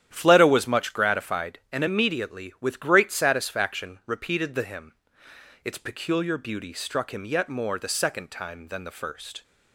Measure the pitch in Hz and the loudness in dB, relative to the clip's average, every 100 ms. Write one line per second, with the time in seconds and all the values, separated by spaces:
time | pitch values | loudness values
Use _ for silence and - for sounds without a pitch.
0 | _ - 160 180 165 131 120 120 - - | _ 2 8 10 10 6 4 0 0 0
1 | 104 101 - 90 85 - _ 131 156 196 | 2 2 -2 -6 -6 -12 _ -4 -2 0
2 | 226 147 101 95 92 _ 127 - 143 185 | 0 -2 -6 -10 -16 _ -6 -4 4 4
3 | 202 - 147 131 - 110 98 - 92 92 | 4 2 2 2 -2 -2 -2 -4 -12 -16
4 | - 117 - 170 156 127 101 92 78 _ | -8 -8 -4 -4 -2 -4 -6 -10 -16 _
5 | _ _ - - - - - - - - | _ _ -20 -20 -20 -12 -10 -10 -14 -10
6 | - 165 170 156 120 104 90 - - 139 | -2 -2 0 -4 -4 -8 -8 -10 -6 -6
7 | 123 110 104 160 - 127 110 95 95 - | -6 -10 -4 -4 -2 -4 -4 -4 -4 -2
8 | 160 - 90 - 87 85 80 95 87 - | -2 -4 -14 -12 -12 -12 -12 -10 -10 -10
9 | 80 - - - _ _ _ | -10 -10 -16 -18 _ _ _